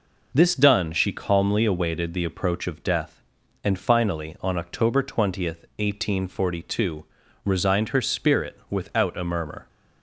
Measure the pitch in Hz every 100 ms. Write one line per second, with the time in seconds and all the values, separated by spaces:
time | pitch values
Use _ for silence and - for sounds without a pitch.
0 | _ _ _ 131 175 - 139 110 82 80
1 | 104 90 - 101 101 104 113 87 85 80
2 | 85 85 85 - 90 87 - 78 - 85
3 | 76 _ _ _ _ _ 104 95 - 117
4 | 110 80 78 - 95 90 - - 113 127
5 | 135 - 101 92 85 82 - - 104 98
6 | - 95 95 - 92 87 - - 98 78
7 | - _ _ _ 101 95 95 98 107 135
8 | - - 151 120 73 - _ 98 - 113
9 | 98 - 87 87 78 82 - _ _ _